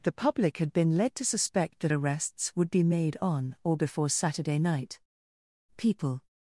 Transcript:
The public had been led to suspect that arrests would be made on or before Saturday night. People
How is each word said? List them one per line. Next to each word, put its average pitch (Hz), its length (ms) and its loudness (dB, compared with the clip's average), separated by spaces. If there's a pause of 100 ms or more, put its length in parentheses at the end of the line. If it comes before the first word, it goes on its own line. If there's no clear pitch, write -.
The 170 80 2
public 233 460 0
had 156 160 -2
been 165 240 4
led 226 180 0
to 262 100 -6
suspect - 560 -2
that 151 120 0
arrests 147 640 -2
would 170 160 0
be 180 140 4
made 165 360 0
on 139 420 -2
or 165 140 0
before 147 340 -2
Saturday 151 480 -2
night. 156 400 -2 (760)
People 151 440 0 (200)